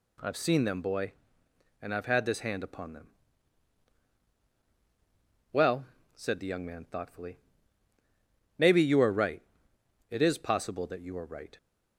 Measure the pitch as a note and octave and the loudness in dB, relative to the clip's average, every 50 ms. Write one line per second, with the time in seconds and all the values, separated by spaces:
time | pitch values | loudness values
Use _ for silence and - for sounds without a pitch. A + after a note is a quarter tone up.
0 | _ _ _ - - G2 F#2+ - - E3 E3+ D3+ B2 G#2 F#2+ F#2 F2+ G2 F#2+ G2 | _ _ _ -8 -8 -8 -6 -4 0 2 2 2 2 0 -2 -4 -4 -2 -2 -2
1 | G2 F#2 _ _ _ _ _ _ _ _ _ _ _ _ _ _ - G#2 G#2 G#2 | -4 -6 _ _ _ _ _ _ _ _ _ _ _ _ _ _ -8 -6 -6 -4
2 | G2+ B2 B2 B2 A2+ A#2 A2 - - A2+ G2+ F#2 F#2 - - - F2+ D#2+ D#2+ D#2 | -2 0 0 0 2 0 -4 -2 -4 -6 -6 -6 -8 -10 -10 -12 -12 -12 -12 -16
3 | - - _ _ _ _ _ _ _ _ _ _ _ _ _ _ _ _ _ _ | -18 -20 _ _ _ _ _ _ _ _ _ _ _ _ _ _ _ _ _ _
4 | _ _ _ _ _ _ _ _ _ _ _ _ _ _ _ _ _ _ _ _ | _ _ _ _ _ _ _ _ _ _ _ _ _ _ _ _ _ _ _ _
5 | _ _ _ _ _ _ _ _ _ _ - C3+ D#3 C3+ A#2+ C3+ C3+ - _ _ | _ _ _ _ _ _ _ _ _ _ 2 4 4 4 4 0 -6 -14 _ _
6 | _ _ _ - - - G#2+ F2 G2 F#2+ F#2 F2+ F2+ E2+ E2+ E2+ D#2+ _ - F2+ | _ _ _ -8 -4 -4 -4 -4 -4 -6 -6 -6 -6 -8 -10 -12 -14 _ -8 -8
7 | F2 - - - F2 F2 F2+ _ _ _ _ _ _ _ _ _ _ _ _ _ | -8 -8 -12 -14 -14 -14 -14 _ _ _ _ _ _ _ _ _ _ _ _ _
8 | _ _ _ _ _ _ _ _ _ _ _ - D3+ F3 F3+ F3+ D#3+ C#3 C#3+ C#3 | _ _ _ _ _ _ _ _ _ _ _ 4 6 6 8 6 6 6 6 6
9 | B2+ A2 G2 G#2 G#2+ F2+ D#2 - _ _ _ _ _ _ _ _ _ _ _ _ | 6 4 4 2 0 0 -2 -10 _ _ _ _ _ _ _ _ _ _ _ _
10 | _ _ A#2+ A2+ C#3+ E3+ D3 - - - A2 G2+ - - F#2+ F#2 F2+ D#2+ G2 F2 | _ _ -2 2 2 2 2 0 0 0 0 0 0 -4 -6 -6 -6 -6 -8 -10
11 | F2+ F2+ F#2 F2+ E2 D#2 D#2+ D2 D2+ - - - _ _ _ _ _ _ _ | -10 -8 -8 -8 -8 -10 -12 -14 -14 -16 -18 -20 _ _ _ _ _ _ _